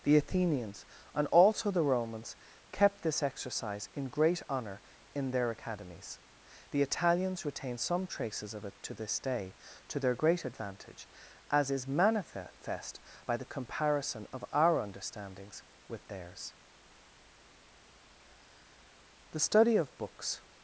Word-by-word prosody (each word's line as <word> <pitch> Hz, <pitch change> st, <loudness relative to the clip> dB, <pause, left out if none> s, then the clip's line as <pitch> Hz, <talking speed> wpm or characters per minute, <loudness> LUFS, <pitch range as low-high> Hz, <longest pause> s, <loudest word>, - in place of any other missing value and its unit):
The 150 Hz, +1 st, +7 dB
Athenians, 145 Hz, -, 0 dB, 0.3 s
and 150 Hz, 0 st, +1 dB
also 205 Hz, +6 st, +7 dB
the 180 Hz, -4 st, +2 dB
Romans, 115 Hz, -5 st, -1 dB, 0.4 s
kept 200 Hz, 0 st, +3 dB
this 160 Hz, -2 st, +1 dB
exercise 120 Hz, -7 st, -3 dB
in 135 Hz, -2 st, -5 dB
great 160 Hz, +7 st, +3 dB
honour 115 Hz, -8 st, -4 dB, 0.3 s
in 140 Hz, -2 st, -2 dB
their 125 Hz, -2 st, +1 dB
academies; 105 Hz, -6 st, -9 dB, 0.5 s
the 145 Hz, -, +2 dB
Italians 175 Hz, +5 st, +2 dB
retain 135 Hz, -4 st, -5 dB
some 175 Hz, +9 st, 0 dB
traces 105 Hz, -, -5 dB
of 105 Hz, -, -9 dB
it 100 Hz, -, -11 dB
to -, -, -6 dB
this 110 Hz, -1 st, -2 dB
day, 120 Hz, -8 st, -4 dB, 0.3 s
to -, -, -2 dB
their 130 Hz, -2 st, +2 dB
great 160 Hz, +7 st, +2 dB
advantage, 110 Hz, -6 st, -9 dB, 0.4 s
as 145 Hz, -1 st, +3 dB
is 135 Hz, -1 st, -2 dB
manifest 190 Hz, +7 st, -1 dB, 0.2 s
by 120 Hz, -, 0 dB
the 130 Hz, -, -9 dB
comparison 140 Hz, -3 st, -2 dB
of 130 Hz, -, -8 dB
our 160 Hz, +3 st, +5 dB
understandings 100 Hz, 0 st, -9 dB, 0.2 s
with -, -, -11 dB
theirs. 90 Hz, -2 st, -10 dB, 2.8 s
The 155 Hz, -, -6 dB
study 220 Hz, +7 st, +7 dB
of 155 Hz, -8 st, 0 dB
books -, -, -5 dB
135 Hz, 130 wpm, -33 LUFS, 110-160 Hz, 2.8 s, The